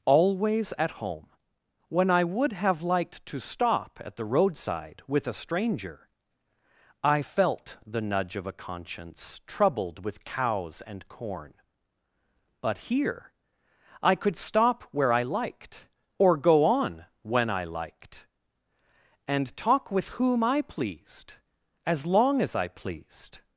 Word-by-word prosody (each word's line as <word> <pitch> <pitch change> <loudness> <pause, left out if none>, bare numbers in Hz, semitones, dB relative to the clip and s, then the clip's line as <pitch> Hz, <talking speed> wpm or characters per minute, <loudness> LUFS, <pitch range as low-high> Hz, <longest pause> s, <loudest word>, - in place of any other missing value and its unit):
Always 195 +8 +4
at 160 +1 +1
home, 80 -3 -8 0.6
when 185 +3 +2
I 175 0 +6
would 220 +11 0
have 190 -4 +1
liked 175 -1 -1
to - - -7
stop - - -1
at - - -12
the 115 - -6
roadside 155 - 0
with 145 +1 0
a - - -2
stranger, 165 - -4 0.9
I 145 +1 +5
felt 180 +4 -1
the 115 +1 -4
nudge 100 -2 -2
of 95 -1 -7
a 95 - -6
conscience 85 -2 -11
troubled 85 +3 0
with 105 0 -7
cows 100 - -2
and 100 -5 -13
corn, 90 - -9 1.1
but - - -3
here 380 - -1 0.7
I 190 - +6
could 205 -5 -1
stop 235 +2 +3
where 135 -4 +3
I 120 +1 +4
liked, 125 - -6 0.3
or 180 -4 +7
go 155 0 +7
on 85 - +2 0.2
when 115 +1 +2
I 95 -3 -2
liked, 80 -1 -10 1.0
and 140 -2 -1
talk 260 +4 +2
with 190 -2 -1
whom 245 -2 +2
I 265 +6 +3
pleased, - - -8 0.5
as 165 -3 -1
long 240 +9 +5
as - - 0
I - - 0
pleased. - - -12
150 Hz, 135 wpm, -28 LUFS, -, 1.1 s, or